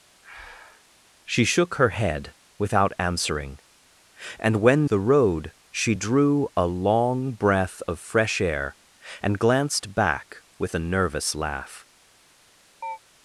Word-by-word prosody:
She 120 - +2
shook 175 +9 +2
her 125 -5 +4
head 85 -8 -4 0.2
without 100 -2 +1
answering, 75 -6 -2 0.8
and 110 -1 +1
when 140 +5 +6
the 105 - +2
road 90 - +2 0.2
she 115 - +1
drew 140 +8 +2
a 90 - +2
long 115 +9 0
breath 100 -4 0
of - - -6
fresh 110 -2 0
air 70 -2 -3 0.4
and 100 0 -1
glanced 125 -3 +1
back - - -1 0.2
with - - -5
a - - -1
nervous 90 +3 -1
laugh. - - -8
105 Hz, 115 wpm, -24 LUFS, 90-125 Hz, 0.8 s, when